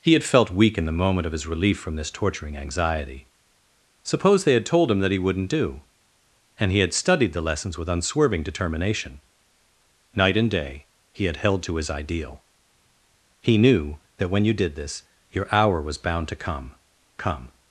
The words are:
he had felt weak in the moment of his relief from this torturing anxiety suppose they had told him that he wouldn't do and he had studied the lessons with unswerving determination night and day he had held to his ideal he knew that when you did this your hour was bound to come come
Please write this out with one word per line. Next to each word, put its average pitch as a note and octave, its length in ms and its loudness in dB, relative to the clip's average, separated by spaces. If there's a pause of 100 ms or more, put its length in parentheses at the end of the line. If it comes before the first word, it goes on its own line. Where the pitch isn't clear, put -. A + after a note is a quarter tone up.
he E3 120 4
had D3+ 100 4
felt A#2 260 4
weak G2+ 280 4
in E2 80 -2
the D#2+ 60 -2
moment F2+ 360 0
of D#2+ 40 -4
his D#2 140 -6
relief E2+ 340 0
from E2 160 -8
this D#2 140 -6
torturing D#2 480 -6
anxiety C#2+ 720 -4 (760)
suppose F#3+ 400 2
they C3+ 120 4
had A2 100 0
told E3+ 260 2
him G2 80 2
that F#2+ 120 2
he G2 80 0
wouldn't F#2 300 0
do E2 320 -4 (800)
and G2 120 2
he G2+ 80 4
had F2+ 140 2
studied C3+ 400 2
the E2+ 80 -2
lessons E2 360 -4
with E2 100 -6
unswerving F2+ 540 0
determination E2 800 -4 (920)
night F#2+ 220 4
and A2+ 120 2
day D2 380 -6 (240)
he - 140 -4
had D#2+ 120 -2
held G2 260 0
to E2+ 120 -6
his D#2 140 -4
ideal D2+ 520 -8 (1000)
he A2+ 160 4
knew F#2 420 4 (180)
that F2+ 140 -2
when G#2 140 2
you A2 80 2
did F#2 220 -2
this D2 280 -12 (280)
your G2 200 -4
hour G#2+ 300 4
was D2 160 -6
bound E2+ 320 -2
to - 60 -8
come C2+ 360 -8 (460)
come C2+ 340 -6 (180)